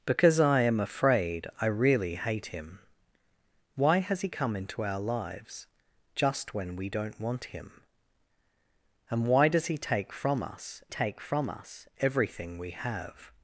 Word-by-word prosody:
"Because 165 -2 +6
I 140 -4 +6
am 120 -2 +3
afraid 100 -5 +2
I 110 - +1
really 110 -5 +3
hate 110 +2 -3
him. 85 +3 -11 1.0
Why 155 +6 +5
has 190 0 -2
he 195 - -2
come 130 -10 -2
into 100 +4 -6
our 100 -2 -3
lives 115 +2 -6 0.5
just 140 -1 0
when 90 -4 -5
we 95 +2 -6
don't 105 +1 -5
want 120 +3 -4
him; - - -14 1.3
and 115 0 0
why 135 +4 +7
does 165 0 +2
he 165 - -2
take 100 -8 -2
from 140 -2 -1
us - - -10
take - - -3
from - - -2
us - - -12
everything 130 -10 0
we 90 0 -8
have? 90 -2 -8
115 Hz, 150 wpm, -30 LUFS, 95-140 Hz, 1.3 s, why